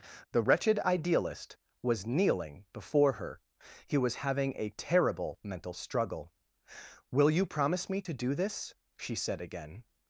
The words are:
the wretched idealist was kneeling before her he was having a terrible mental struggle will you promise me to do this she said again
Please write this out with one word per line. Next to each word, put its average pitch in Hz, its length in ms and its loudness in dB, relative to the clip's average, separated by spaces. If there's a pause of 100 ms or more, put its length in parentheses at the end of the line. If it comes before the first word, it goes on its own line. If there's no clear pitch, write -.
(300)
the 120 100 4
wretched 160 400 4
idealist 156 760 0 (260)
was 113 220 0
kneeling 104 680 0
before 143 480 2
her 80 220 -8 (440)
he 143 120 0
was 123 260 0
having 139 320 0
a 107 220 -4
terrible 95 640 0
mental 92 320 -6
struggle 87 580 -4 (800)
will 143 200 6
you 170 160 2
promise 156 420 -2
me 196 140 -4
to 165 120 -6
do 127 220 -2
this - 380 -4 (240)
she - 180 -6
said 98 240 -4
again 85 460 -10 (240)